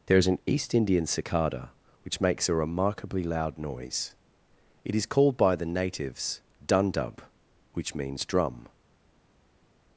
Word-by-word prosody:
There 95 - +7
is 95 -1 +6
an 95 - +3
East 140 0 0
Indian 95 -8 +4
cicada 80 -3 -1 0.3
which - - -4
makes - - +3
a 85 - +3
remarkably 90 +4 -1
loud 80 -2 -3
noise. 65 -4 -5 0.7
It 105 - -3
is 110 -1 +2
called 140 +2 +4
by 95 -1 +6
the 85 - -5
natives 85 -6 -3 0.2
"dundub," 95 0 +1 0.5
which - - -4
means 70 -2 -4
drum. 80 -10 -1
85 Hz, 135 wpm, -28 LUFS, 75-95 Hz, 0.7 s, There